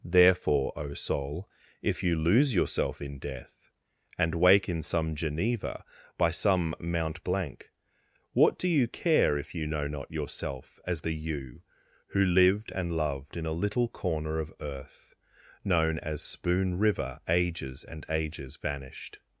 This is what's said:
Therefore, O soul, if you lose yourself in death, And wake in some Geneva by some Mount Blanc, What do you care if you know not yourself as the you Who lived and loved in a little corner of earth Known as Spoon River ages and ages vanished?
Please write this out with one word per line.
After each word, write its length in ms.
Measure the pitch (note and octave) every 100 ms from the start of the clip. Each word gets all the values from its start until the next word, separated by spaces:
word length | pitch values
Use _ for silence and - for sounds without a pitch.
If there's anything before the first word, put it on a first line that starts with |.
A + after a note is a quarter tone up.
Therefore, 680 | F2+ F2+ F2+ F2+ - C#2+ C2
O 180 | - D2
soul, 540 | C#2+ - D2+ C#2 D#2+ - _ _ _
if 200 | G#2 F#2
you 140 | F2+
lose 400 | D#2+ D#2+ A2 C#3+
yourself 460 | G#2 C#2+ - C#2+ C#2
in 180 | C#2+ C#2+
death, 500 | C#2+ C2 - _ _ _ _ _ _ -
And 180 | E2
wake 340 | E2 F2+ G2+ -
in 140 | E2
some 320 | D2+ E2+ D#2+
Geneva 680 | D2+ D#2+ D2+ G#2+ A#2+ C#2 - - - - -
by 140 | E2+
some 440 | - G#2 F#2 E2 -
Mount 440 | E2+ E2+ D#2+ D#2+
Blanc, 480 | - F#2+ D#2 A1+ - _ _ _ _ _ _
What 240 | A#2+ D#3 -
do 100 | F#3
you 200 | D#3+ A#2+
care 500 | - F3 D3+ E2+ D2
if 160 | -
you 120 | E2+ D#2
know 200 | D2+ D2
not 240 | D2 -
yourself 680 | D#2 D2 - D#2+ C2+ - -
as 160 | - E2
the 120 | E2
you 480 | D#2+ D#2 D2 C2 D#2+ _ _ _ _ _
Who 160 | G2
lived 480 | F#2+ F2+ F#2 G2+ A2
and 240 | - F2 E2
loved 400 | D2+ C#2 C#2 E2+
in 80 |
a 60 | D#2+
little 360 | E2 G#2 B2 A#2+
corner 520 | - F#2 D#2 D#2 D#2+
of 140 | D#2+ -
earth 540 | D2 C2+ C2+ - _ _ _ _ - -
Known 360 | G2+ E2+ D#2+ D#2+
as 240 | D#2 D#2
Spoon 560 | - - F2 F#2 F#2 F2+
River 400 | G#2+ G2 C2 - -
ages 560 | F2+ F2 D#2+ C2+ C2+
and 220 | - D#2+ -
ages 480 | D#2+ D#2+ D2+ C2 -
vanished? 640 | D2+ C#2+ C2 - - - _ _